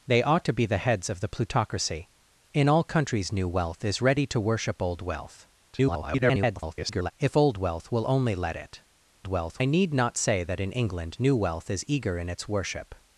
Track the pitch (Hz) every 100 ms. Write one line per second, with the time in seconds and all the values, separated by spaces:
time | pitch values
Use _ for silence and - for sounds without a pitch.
0 | - 120 120 160 - 120 110 98 131 110
1 | - 92 104 - 117 127 110 95 - 80
2 | - _ _ _ _ 156 143 156 - 170
3 | 139 110 92 98 90 90 85 82 107 95
4 | 123 139 139 123 104 113 - - 92 87
5 | 90 76 71 - - _ _ - 135 80
6 | - 135 123 127 113 95 80 - 85 98
7 | 90 _ 139 151 147 101 92 85 - 117
8 | 117 135 123 92 87 76 - - _ _
9 | _ _ 95 92 82 - 131 165 190 143
10 | 120 - - 98 85 90 98 123 113 90
11 | 82 - 131 127 95 82 - 95 - 147
12 | 110 87 87 87 - 104 92 - - -
13 | _